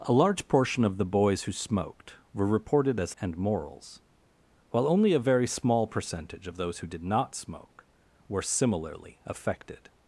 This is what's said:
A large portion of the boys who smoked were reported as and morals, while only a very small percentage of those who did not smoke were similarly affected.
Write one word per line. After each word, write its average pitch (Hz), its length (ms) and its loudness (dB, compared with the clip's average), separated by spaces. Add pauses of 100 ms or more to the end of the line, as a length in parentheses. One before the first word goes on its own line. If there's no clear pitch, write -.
A 127 80 4
large 180 340 4
portion 131 360 2
of 98 140 2
the 101 80 0
boys 101 380 2
who - 100 -6
smoked - 640 -6 (180)
were 101 140 0
reported 120 540 2
as - 200 -4
and 90 160 -4
morals, 85 640 -6 (720)
while 123 180 0
only 196 240 4
a 151 80 4
very 123 260 4
small 117 400 0
percentage 85 640 -8
of 85 80 -12
those 87 220 -4
who - 80 -10
did 82 180 -10
not 107 300 -2
smoke - 520 -16 (400)
were 98 140 -4
similarly 82 840 -4
affected. - 640 -8 (180)